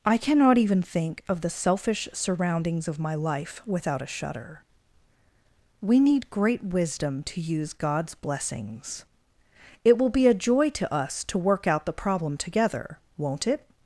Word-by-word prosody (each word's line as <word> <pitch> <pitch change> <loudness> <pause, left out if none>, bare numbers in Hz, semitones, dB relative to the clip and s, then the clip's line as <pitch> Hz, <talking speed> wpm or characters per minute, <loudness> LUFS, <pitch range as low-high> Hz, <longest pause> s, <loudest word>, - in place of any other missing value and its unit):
I 215 +2 +4
cannot 275 0 +6
even 205 -5 +4
think 165 -2 -4
of 185 -4 -1
the 175 - -2
selfish 190 +5 -1
surroundings 170 -3 -1
of 160 -2 -5
my 155 0 -3
life 150 -2 -4
without 175 -9 -3
a 135 - -9
shudder. - - -9 1.2
We 235 +4 +5
need 280 -2 +4
great 220 +3 0
wisdom 155 -7 -2
to 175 - -7
use 160 -1 -4
God's 155 +1 -3
blessings. 115 -7 -7 0.8
It 235 +1 +8
will 260 +1 +3
be 260 +1 +5
a 240 - +8
joy 245 +9 +3
to - - -4
us - - -2
to 205 - -3
work 195 +1 +1
out 155 -2 +2
the 170 - -3
problem 165 -6 -3
together, 175 -3 -2 0.2
won't 145 +4 -4
it 275 +5 0
180 Hz, 160 wpm, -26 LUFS, 155-225 Hz, 1.2 s, It